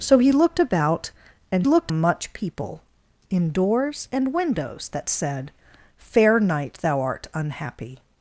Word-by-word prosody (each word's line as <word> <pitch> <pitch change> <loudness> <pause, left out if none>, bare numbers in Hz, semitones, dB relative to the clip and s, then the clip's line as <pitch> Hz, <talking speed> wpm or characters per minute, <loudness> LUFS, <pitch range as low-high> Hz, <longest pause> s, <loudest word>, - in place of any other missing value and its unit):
So 270 - +6
he 260 +2 +6
looked 335 +5 +3
about, 165 - +1 0.4
and 185 +3 +1
looked 315 - +3
much 165 +2 0
people - - -8 0.5
in 175 -4 +1
doors 230 - 0
and 265 +1 0
windows 340 -7 -3
that - - -6
said, 140 -3 -3 0.4
Fair 225 -1 +4
knight, 150 - -1
thou 145 -5 +1
art 130 -2 -4
unhappy. 130 -5 -8
185 Hz, 140 wpm, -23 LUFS, -, 0.5 s, So